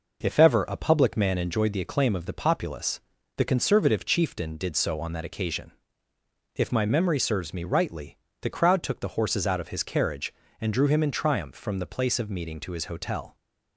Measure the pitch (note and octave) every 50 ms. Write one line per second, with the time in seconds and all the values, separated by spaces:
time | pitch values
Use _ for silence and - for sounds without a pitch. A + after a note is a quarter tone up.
0 | _ _ _ _ - G2+ - - D#3+ D#3 B2+ G#2+ F2+ - G2+ - - - D#3+ D3
1 | C#3 A2 - A2+ G#2 F#2+ F#2 F2+ F2 F2 - A2 G#2+ A2 G2+ G2 E2+ - - C#3
2 | C#3 B2 G2+ F2+ E2 - - - - D#3 E3 - - D#2 C#2+ A#1+ - - - -
3 | _ _ _ _ _ _ _ - B2 - C3 B2 - - G#3 G#3+ F3 C#3 A2 G2
4 | - - - E3+ E3+ - - - E2+ D#2 D#2+ D#2 - F2+ D#2+ - - - D#2+ D#2
5 | D#2+ E2 E2 E2 D#2+ E2 - - F#2+ F2 D#2+ - - - - _ _ _ _ _
6 | _ _ _ _ _ _ _ _ _ _ _ - A#2 - B2+ A2+ G#2 G#2 A#2+ D#3
7 | F#3 F3+ D#3+ C3+ - - A2 F#2+ F2 E2 - F2 E2+ F2 A#2+ D#3+ F#3 - D#2+ D#2
8 | D2+ D2+ - _ _ _ _ _ - A#2+ - - E3 F3 F#3+ F3+ - - - -
9 | - F#2 - - A2 G2 - G#2 E2+ G2 F#2 F2+ E2+ - - F#2 - - - D#3
10 | A#2+ E2 D2+ C#2+ - - _ _ _ _ _ _ A2+ A2 G2+ A#2+ C#3+ C#3 D3 D#3
11 | D#3 D3 C3 - - D#3 C#3 G2+ D2+ C2 - - - A2+ G2 F#2+ F2+ - - -
12 | C3 B2 - - A#2 G2+ G2 F2+ E2+ D#2+ D#2 D#2 - - F2 E2 - - E2+ E2
13 | - - A2 E2 - - _ _ _ _ _ _ _ _ _